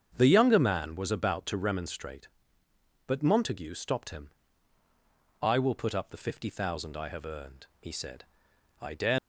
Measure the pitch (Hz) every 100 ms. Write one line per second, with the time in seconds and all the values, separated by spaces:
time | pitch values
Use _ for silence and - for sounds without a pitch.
0 | _ - 131 190 254 214 117 87 78 82
1 | 95 104 101 85 - 101 101 95 87 -
2 | 69 67 - _ _ _ _ _ _ _
3 | - 135 147 220 220 - 82 85 - 127
4 | - 78 73 _ _ _ _ _ _ _
5 | _ _ _ _ 110 123 131 117 113 98
6 | - - - - 110 - 95 82 80 76
7 | 78 82 78 76 69 67 - _ 85 -
8 | 73 64 - _ _ _ _ _ 71 78
9 | 104 131